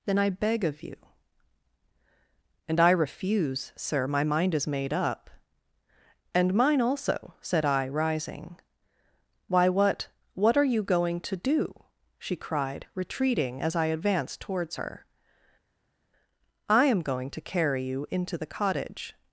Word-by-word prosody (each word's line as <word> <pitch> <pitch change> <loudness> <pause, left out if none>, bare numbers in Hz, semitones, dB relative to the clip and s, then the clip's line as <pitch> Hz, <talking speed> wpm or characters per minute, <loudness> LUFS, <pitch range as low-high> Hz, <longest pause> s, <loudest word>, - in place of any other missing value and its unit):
"Then 195 -1 +1
I 200 0 +3
beg 215 +3 -1
of 155 -2 -1
you." 170 - -10 1.7
"And 160 +1 0
I 170 +1 +9
refuse, 165 -3 0
sir 135 -4 -1
my 145 +1 +1
mind 155 +4 +1
is 145 - +1
made 135 -2 -2
up." - - -2 1.0
"And 180 +1 +3
mine 265 +4 +5
also!" 270 +4 -1
said 160 -4 0
I, 135 -2 +2
rising. 155 +3 -3 0.9
"Why, 180 0 +5
what 200 +2 +2 0.3
what 220 +7 +3
are 285 - +6
you 240 -5 +2
going 175 -3 +1
to 190 - -4
do?" 280 - -1 0.3
she 180 - -4
cried, 140 -4 -4
retreating 185 - -1
as 160 +2 -1
I 165 -1 +2
advanced 165 +4 -1
towards 175 -4 -4
her. - - -8 1.6
"I 225 +6 +7
am 225 -10 +3
going 130 -2 -4
to 160 - -8
carry 150 -7 0
you 130 +2 -4
into 180 -1 -2
the 155 - -6
cottage." 195 +3 -4
175 Hz, 140 wpm, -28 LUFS, 150-200 Hz, 1.7 s, I